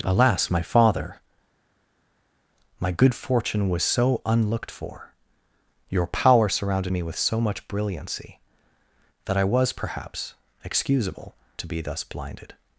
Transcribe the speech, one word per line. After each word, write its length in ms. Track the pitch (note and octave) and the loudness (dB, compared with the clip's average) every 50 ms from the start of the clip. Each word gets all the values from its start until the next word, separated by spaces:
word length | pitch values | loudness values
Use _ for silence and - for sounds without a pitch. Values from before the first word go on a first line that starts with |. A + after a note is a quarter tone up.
| - | 0
Alas! 460 | - F#2 G2+ B2 B2+ G2 - - - | 2 4 6 6 4 4 2 0 0
my 120 | F2+ E2+ | 0 0
father, 600 | F2 - - A#2 A#2 A2 - D#2 D2 - - - _ _ _ _ _ _ _ _ _ _ _ _ _ _ _ _ _ _ _ _ _ _ _ _ _ _ _ _ _ _ _ _ | 0 4 4 6 6 6 4 2 -4 -6 -10 -16 _ _ _ _ _ _ _ _ _ _ _ _ _ _ _ _ _ _ _ _ _ _ _ _ _ _ _ _ _ _ _ _
my 120 | - F#2 | -4 -4
good 240 | F2 - B2+ C3+ - | 2 4 4 4 4
fortune 540 | - - - B2+ A#2+ - - - G#2+ G2+ F#2+ | 0 -4 0 0 0 0 0 -2 0 0 0
was 140 | F2 F2 - | 0 0 0
so 380 | - - - A#2+ C3 C3 - _ | -2 0 0 2 2 0 0 _
unlooked 460 | A2 A2+ A#2 A2 G#2 A2+ A2+ - - | 0 2 2 2 0 -2 -4 -6 -10
for, 420 | - - - - - - - - _ _ _ _ _ _ _ _ _ _ _ _ _ _ _ _ | -12 -10 -10 -10 -10 -14 -18 -20 _ _ _ _ _ _ _ _ _ _ _ _ _ _ _ _
your 180 | F#2+ F2+ F2+ | 0 0 0
power 420 | - - - - C3 B2+ A#2 A2 G2 | 0 -4 2 6 6 6 6 4 2
surrounded 440 | - - G2+ G2 G2 F#2+ F2+ F#2 | 0 -2 -2 0 0 0 0 0
me 120 | F#2 F2+ | -2 -2
with 140 | E2+ E2 E2 | -2 -4 -6
so 240 | - - - A2+ A2+ | -4 -4 -2 0 0
much 280 | A#2 G#2+ G2 - _ - | 0 -2 -2 -4 _ -6
brilliancy, 720 | G2+ G2+ G#2 G#2 F#2 C#2+ - - - - - - - _ _ _ _ _ _ _ _ _ _ _ _ _ _ _ _ _ _ | -4 -2 -2 -2 -4 -6 -8 -10 -10 -10 -12 -16 -20 _ _ _ _ _ _ _ _ _ _ _ _ _ _ _ _ _ _
that 100 | - F#2+ | -2 0
I 80 | G2 G2 | 2 2
was, 280 | G2 A2 B2+ C3 - | 2 2 2 2 0
perhaps, 600 | - - - E2+ - - B1 - - - - - - _ _ _ _ _ | -2 -6 -8 -6 -6 -8 -10 -10 -10 -10 -12 -12 -14 _ _ _ _ _
excusable 760 | - - - - - - C#3 C3+ G#2+ F#2+ - - - - _ _ _ _ _ | -12 -4 -4 -4 0 2 0 2 2 -2 -4 -8 -14 -16 _ _ _ _ _
to 100 | - - | -14 -10
be 140 | E2 E2 D#2+ | -6 -6 -4
thus 220 | D#2 D2 D2 - - | -4 -4 -6 -6 -8
blinded." 500 | _ - D2+ C#2+ C#2+ - - - - - _ _ _ _ | _ -8 -8 -8 -8 -10 -12 -14 -18 -20 _ _ _ _